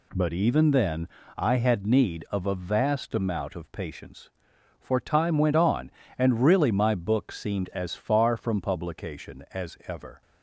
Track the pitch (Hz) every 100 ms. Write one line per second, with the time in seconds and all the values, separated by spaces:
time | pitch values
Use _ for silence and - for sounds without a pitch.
0 | _ 90 87 87 107 139 156 139 95 80
1 | 85 - - - 95 123 123 113 98 131
2 | 110 82 - 101 92 95 90 107 139 143
3 | - 110 95 82 71 87 82 - 87 -
4 | - - - _ _ _ _ _ _ 127
5 | - 151 170 156 151 151 170 73 - _
6 | - - 131 113 135 185 139 101 107 101
7 | 87 110 - - 107 101 92 92 92 -
8 | - 110 117 117 120 107 104 90 87 82
9 | 87 73 - - - 95 87 - - 85
10 | 65 58 _ _